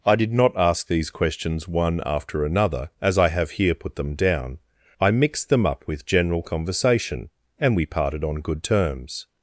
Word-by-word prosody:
I 105 - +7
did 110 +1 0
not 125 +1 +5
ask 85 -1 +2
these 80 -2 -1
questions 80 -1 -3
one 85 -1 0
after 75 0 -3
another 85 +2 0
as 95 0 +2
I 90 -2 +7
have 85 -1 -2
here 90 -5 +1
put - - -11
them 70 +1 -5
down; 70 -7 0 0.4
I 95 +1 +5
mixed 145 +7 +1
them 125 -7 +4
up - - -3
with 75 -2 -7
general 85 -2 +2
conversation, 95 +9 -1 0.3
and 130 -5 +3
we 85 -4 +1
parted 75 0 -3
on 75 -1 -3
good 80 +1 -5
terms. 80 - -1
85 Hz, 185 wpm, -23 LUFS, 75-100 Hz, 0.4 s, I